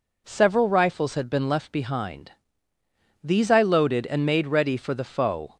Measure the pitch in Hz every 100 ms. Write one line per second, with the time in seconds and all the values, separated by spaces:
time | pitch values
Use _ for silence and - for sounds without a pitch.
0 | _ _ - - 208 214 226 190 180 -
1 | 147 - 123 143 135 151 - 151 120 131
2 | 101 71 - _ _ _ _ _ _ _
3 | _ _ 147 196 226 226 208 170 151 123
4 | 120 147 147 156 143 151 143 127 - 127
5 | 127 - 120 85 78